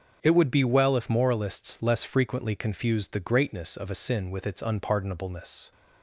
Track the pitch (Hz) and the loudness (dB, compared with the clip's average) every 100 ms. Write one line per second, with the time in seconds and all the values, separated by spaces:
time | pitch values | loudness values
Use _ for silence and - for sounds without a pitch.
0 | _ _ 156 170 147 139 127 131 135 131 | _ _ 4 4 4 2 4 4 4 2
1 | - 113 127 117 101 - - - 113 117 | 0 2 2 0 -2 -4 -4 -2 0 0
2 | - 135 127 127 113 104 110 98 117 110 | 2 0 2 -2 -4 -2 -4 -2 0 0
3 | 98 104 92 123 147 95 82 - 95 98 | -2 -6 0 0 2 -2 -4 -4 -4 -2
4 | - 113 92 95 104 - - 107 - 104 | 0 -2 -2 -4 -4 -4 -2 -4 0 0
5 | 98 90 95 87 - - - _ _ _ | 0 -6 -6 -8 -8 -8 -10 _ _ _